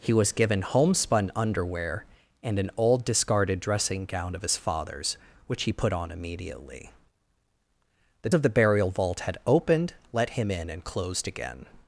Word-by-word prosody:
He 115 - +1
was 110 -1 +5
given 110 -4 +2
homespun 125 - +3
underwear 90 -6 -3 0.4
and 105 -3 -3
an 95 -1 -2
old 120 +2 +3
discarded 105 -5 +2
dressing 95 -1 -1
gown 90 -2 -6
of - - -9
his - - +2
father's, - - -3 0.3
which - - -3
he - - -1
put - - -1
on 85 -1 -4
immediately. 85 +2 -11 1.3
The - - -4
of 175 - +6
the 145 - +4
burial 105 -6 +5
vault 90 -1 -2
had - - -5
opened, 165 +1 +3 0.2
let 115 0 0
him 120 -5 -3
in, 85 -3 -4
and 80 +2 -10
closed 90 +2 -4
again. 65 +1 -9
100 Hz, 160 wpm, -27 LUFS, 90-115 Hz, 1.3 s, of